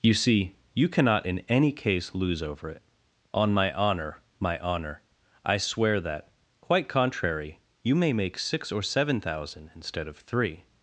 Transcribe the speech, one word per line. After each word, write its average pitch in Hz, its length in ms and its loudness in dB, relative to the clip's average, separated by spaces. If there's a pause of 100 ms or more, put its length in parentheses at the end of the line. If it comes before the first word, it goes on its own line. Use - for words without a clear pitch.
You 113 120 6
see, 104 400 2 (180)
you 156 160 2
cannot, 123 380 2
in 90 140 -2 (100)
any 139 240 4
case, 95 420 -2
lose 90 260 0
over 76 280 -8
it. 80 140 -14 (500)
On 104 200 2
my 95 200 2
honor, 92 480 -2 (180)
my 85 200 0
honor, 82 440 -4 (420)
I 101 120 2
swear 107 440 0
that. 78 300 -8 (300)
Quite 175 260 0
contrary, 82 720 -2 (240)
you 123 120 2
may 165 180 2
make 98 260 -2
six - 320 -6
or 104 100 -2
seven 135 380 0
thousand 78 560 -8
instead 82 320 -8
of 78 100 -12
three." 104 460 -4 (200)